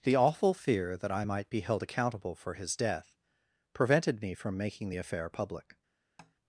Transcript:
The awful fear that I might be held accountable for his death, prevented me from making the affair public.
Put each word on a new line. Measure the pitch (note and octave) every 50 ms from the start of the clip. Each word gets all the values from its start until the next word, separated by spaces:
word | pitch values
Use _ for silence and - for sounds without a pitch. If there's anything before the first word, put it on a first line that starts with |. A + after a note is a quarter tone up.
| -
The | C3 B2+
awful | C3 B2 D3 D#3 - - G3 F#3
fear | - - - A#2 F#2+ F2+ F2 F#2
that | F#2 - G2+
I | F#2+ G2+ G#2+
might | G#2 G2 G2+ G2+ _
be | - A2
held | F#2 - A2+ F#2+ G#2
accountable | - - - A#2+ B2 A#2 G2+ - F#2 E2
for | - - F#2 F2
his | G2 G2 E2 -
death, | - B2 A2 F2+ D#2 - _ _ _ _ _ _ _ _ _ _ _ _ _ _
prevented | - B2+ A#2 C#3+ E3 E3 E3+ C3 G#2+
me | G#2+ F#2+ F2+
from | - - G#2+ F#2+
making | F#2+ G#2 G#2+ - - A2 G2
the | F2+ F2+
affair | F2+ - - F2 E2 E2
public. | - - G#2 F#2+ F#2 D2+ - _ - _ _ _ _ _ _ _ _ - - _ _ _ _